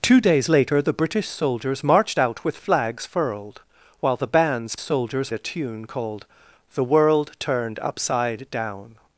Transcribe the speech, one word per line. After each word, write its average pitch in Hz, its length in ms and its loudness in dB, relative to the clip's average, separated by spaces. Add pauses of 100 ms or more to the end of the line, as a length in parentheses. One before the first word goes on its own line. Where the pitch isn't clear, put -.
Two 254 180 6
days 160 300 4
later 147 320 4
the 143 120 0
British 160 340 -2
soldiers 131 560 -4
marched 160 360 4
out 123 280 0
with 156 100 -2
flags 120 500 -2
furled, 104 540 -4 (400)
while 131 160 2
the 120 120 -4
bands 131 480 0
soldiers 135 560 -4
a 110 60 -4
tune 110 480 -8
called 107 400 -8 (480)
"The 139 80 0
World 151 560 4
Turned 120 400 -4
Upside 120 720 -4
Down." 110 480 -8 (180)